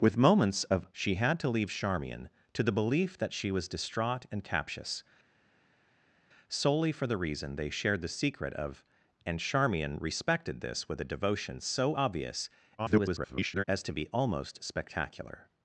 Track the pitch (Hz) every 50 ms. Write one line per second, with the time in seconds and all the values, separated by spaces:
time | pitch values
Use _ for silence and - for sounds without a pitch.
0 | 110 110 101 113 127 156 208 208 120 98 98 - - - 95 92 - - _ -
1 | - 101 92 92 117 127 147 165 - 135 117 113 104 92 - - - 101 95 82
2 | 69 64 60 60 65 - _ _ _ _ _ - 117 110 98 110 107 113 135 165
3 | 190 180 - - - - - - - 101 95 92 87 - - 85 - - - 113
4 | 113 117 123 127 - - - 101 - - 95 80 76 - - - - - - -
5 | - _ _ _ _ _ _ _ _ _ _ _ _ _ _ _ _ _ _ _
6 | _ _ _ _ _ _ - - _ _ - - - 147 143 156 165 160 147 -
7 | 139 120 117 92 90 78 73 71 - 69 69 71 76 73 - - - 107 101 90
8 | 80 82 - - - 143 135 - - 67 - - 76 71 69 - _ _ _ _
9 | _ _ _ _ _ 90 85 82 - - - 135 139 127 98 80 76 73 73 -
10 | 82 80 - - - - 165 165 - - 69 60 60 60 58 - - - 80 69
11 | 76 - 78 71 101 101 104 - - - 67 64 - - - - 127 143 156 143
12 | 139 123 90 78 65 62 - - - - _ _ _ _ _ - 110 110 101 107
13 | 101 95 87 - 69 - - - 92 - - 98 98 - 98 92 - - 78 76
14 | 76 - - 117 135 123 87 69 67 - - - - - - 82 80 - - 85
15 | 73 71 - - - - - - - _ _ _